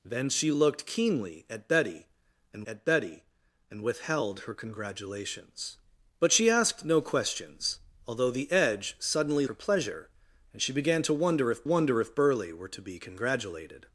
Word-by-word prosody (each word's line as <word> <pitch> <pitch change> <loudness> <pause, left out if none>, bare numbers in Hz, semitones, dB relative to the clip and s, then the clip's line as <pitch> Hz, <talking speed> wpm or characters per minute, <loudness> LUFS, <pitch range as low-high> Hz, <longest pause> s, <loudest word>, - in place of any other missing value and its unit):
Then 125 +3 -3
she 155 +4 +2
looked 150 0 +2
keenly 105 - -2
at 110 -1 -11
Betty 160 -2 +1 0.5
and 105 +1 -13
at 110 -1 -12
Betty 160 -1 +1 0.5
and 105 +1 -13
withheld 120 -3 -2
her 115 - -10
congratulations. 100 -2 -9 0.4
But 170 0 +4
she 225 +6 +8
asked 235 -1 +3
no 160 0 +3
questions, 95 -9 -2 0.3
although 125 +2 0
the 130 +3 -5
edge 105 - +2
suddenly 150 -2 +1
her 135 - -4
pleasure 200 -7 -2 0.4
and - - -18
she 130 - +1
began 160 +3 +2
to 155 0 +1
wonder 155 -6 +2
if - - -4
wonder 150 -7 +2
if - - -3
Burleigh 135 - +2
were 95 +3 -13
to 95 - -12
be 95 -3 -13
congratulated. 115 +6 -5
135 Hz, 160 wpm, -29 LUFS, 105-160 Hz, 0.5 s, she